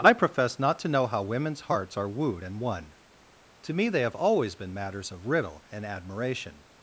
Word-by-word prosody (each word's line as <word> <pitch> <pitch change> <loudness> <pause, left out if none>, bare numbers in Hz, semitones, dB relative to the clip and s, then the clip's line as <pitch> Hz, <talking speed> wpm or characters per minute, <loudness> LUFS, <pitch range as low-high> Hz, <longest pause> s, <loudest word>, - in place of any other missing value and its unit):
I 220 - +13
profess 130 - +2
not 135 +4 +3
to - - -3
know 135 -5 +4
how 115 -4 0
women's 140 +9 -2
hearts 95 -2 -1
are 100 0 -1
wooed 100 - -2
and 95 +4 -9
won. 85 -11 -4 0.7
To 155 - -5
me 205 +7 +3
they 220 - +3
have 115 - 0
always 180 - +3
been 95 0 -10
matters 100 0 -6
of 95 +4 -14
riddle 160 +2 0
and 105 0 -8
admiration. 105 +6 -5
115 Hz, 200 wpm, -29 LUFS, 100-145 Hz, 0.7 s, I